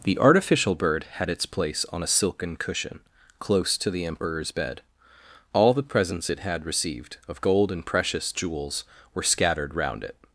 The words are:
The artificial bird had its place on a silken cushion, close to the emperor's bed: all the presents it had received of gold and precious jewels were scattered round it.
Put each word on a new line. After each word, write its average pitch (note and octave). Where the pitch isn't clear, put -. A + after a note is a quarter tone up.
The G2
artificial C#3
bird D#2+
had -
its -
place D#2+
on E2+
a E2+
silken F2
cushion, -
close F#2+
to -
the F2+
emperor's D#2+
bed: C2
all A2+
the C#3
presents F#2
it E2
had E2+
received D#2
of -
gold G2
and E2+
precious -
jewels D2
were F#2
scattered D#2
round B1+
it. G1+